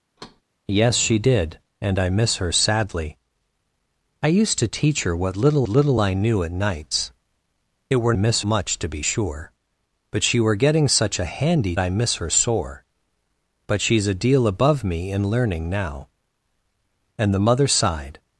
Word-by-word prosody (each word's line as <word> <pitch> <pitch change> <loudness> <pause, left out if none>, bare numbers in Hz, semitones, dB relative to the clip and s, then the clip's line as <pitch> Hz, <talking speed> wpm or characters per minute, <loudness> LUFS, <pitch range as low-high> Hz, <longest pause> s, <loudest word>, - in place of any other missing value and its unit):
"Yes, 105 +3 +3
she 115 -1 +3
did; 105 -10 0 0.2
and 100 -2 -2
I 95 -2 0
miss 110 +5 +1
her 90 -5 -4
sadly. 90 -6 0 1.0
I 150 - +1
used 205 +6 +2
to 120 - +2
teach 150 +8 -1
her 90 - -2
what 95 +2 -4
little 140 +1 +2
little 140 -5 +2
I 100 -3 +1
knew 105 0 0
at 80 - -5
nights. 90 -4 -3 0.8
It 135 - +1
were 120 -1 +1
miss 110 +2 +1
much 105 -3 -1
to - - -6
be 75 -1 -10
sure. 75 - -3 0.6
But - - -3
she 120 - +3
were 110 -2 +2
getting 150 +7 +3
such 105 -4 +2
a - - -5
handy 140 - -1
I 90 -1 -1
miss 110 +6 0
her - - -7
sore. - - +1 0.8
But 105 -2 -1
she's 110 0 +2
a 100 - 0
deal 125 +5 +2
above 130 +5 +1
me 90 +1 -5
in 100 0 -2
learning 100 -8 -2
now." 85 -8 -6 1.1
And 105 -3 +1
the 95 +1 0
mother 125 +5 +3
sighed. 80 - 0
105 Hz, 165 wpm, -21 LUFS, 95-120 Hz, 1.1 s, Yes